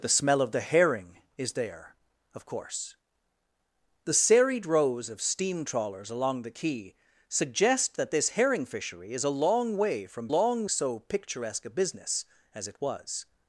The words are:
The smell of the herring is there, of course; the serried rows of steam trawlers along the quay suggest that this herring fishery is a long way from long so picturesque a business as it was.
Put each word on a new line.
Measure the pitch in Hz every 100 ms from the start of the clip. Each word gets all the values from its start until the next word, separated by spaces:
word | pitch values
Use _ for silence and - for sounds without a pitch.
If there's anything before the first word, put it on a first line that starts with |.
The | 120
smell | - 143 139
of | 127
the | 127
herring | - 160 175 113 90 87 _ -
is | 127
there, | - 110 82 80 _ _ _ _
of | -
course; | - 110 - - - - _ _ _ _ _ _ _ _ _ _
the | -
serried | 147 - 233 262 254
rows | 170 160 143 123 113
of | 107
steam | - - 190 180
trawlers | 143 123 107 98 104
along | 117 131 127
the | 117
quay | - 165 127 95 _ _ _ _
suggest | - 147 113 214 262 - -
that | 131
this | 156 -
herring | - 262 226
fishery | 127 110 - 87 92
is | 127
a | 143 139
long | 156 233 233 202
way | 208 123 92
from | - 117
long | 151 226 240 208
so | - 139 113
picturesque | _ 202 - 131 113 101 113
a |
business | 113 185 190 - - - _ _
as | 110 101
it | -
was. | 139 110 - - - _